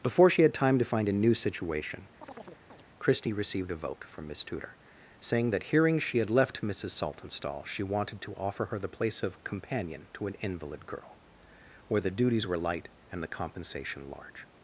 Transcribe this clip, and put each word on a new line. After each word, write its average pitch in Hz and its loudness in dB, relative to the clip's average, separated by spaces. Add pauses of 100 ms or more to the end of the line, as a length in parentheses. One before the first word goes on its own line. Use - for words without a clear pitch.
Before 175 8
she - 4
had 156 8
time 135 4
to 120 4
find 107 2
a 101 4
new 113 8
situation, 87 -4 (920)
Christie 127 2
received 98 -2
a 87 -2
vote 78 -8
from 78 -12
Miss 73 -10
Tudor, - -8 (420)
saying 120 2
that 98 0
hearing 160 4
she 120 0
had 104 0
left 127 2
Missus 101 -2
Saltonstall 73 -6
she - -6
wanted 101 -2
to 104 -10
offer 101 -4
her 104 -6
the 95 -4
place - -2
of 95 -4
companion 98 -6
to 110 -6
an 98 -4
invalid 80 -6
girl, - -12 (720)
where 104 2
the 92 0
duties 110 2
were 87 0
light 85 -2 (240)
and 87 -6
the 78 -6
compensation 76 -8
large. - -14 (160)